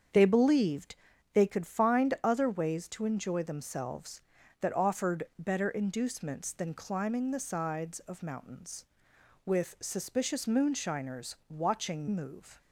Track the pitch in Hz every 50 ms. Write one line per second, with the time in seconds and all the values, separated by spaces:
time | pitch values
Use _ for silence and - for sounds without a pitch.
0 | _ _ - 202 196 190 208 233 247 277 302 277 220 170 143 143 - _ - _
1 | _ - _ _ _ _ _ 208 202 196 - 196 175 - - - 220 226 240 247
2 | 262 277 - - - 220 233 240 277 254 202 185 160 160 160 165 175 - - -
3 | 220 220 220 202 - 196 175 175 165 165 156 147 - - - 139 127 123 147 151
4 | - - - - _ _ _ _ - - _ _ - 175 - - 185 202 190 -
5 | 202 180 175 165 - - _ - 165 208 190 185 196 202 - 208 208 196 - 220
6 | 247 247 - - - 151 135 - - - - - 180 165 156 - - - 196 185
7 | 202 214 233 247 254 262 269 269 - - - 165 165 160 156 156 165 165 170 -
8 | - - 180 - - 160 135 - - - 123 - - - - - - _ _ _
9 | _ _ _ _ - _ - _ _ 190 190 180 175 - - _ - - - 196
10 | - - _ 254 254 - 302 269 - 226 226 262 285 294 277 - - 185 151 143
11 | 131 131 127 127 120 - - _ _ _ 156 156 165 180 220 - - - 170 151
12 | 147 147 208 180 147 131 143 196 - - - - _ _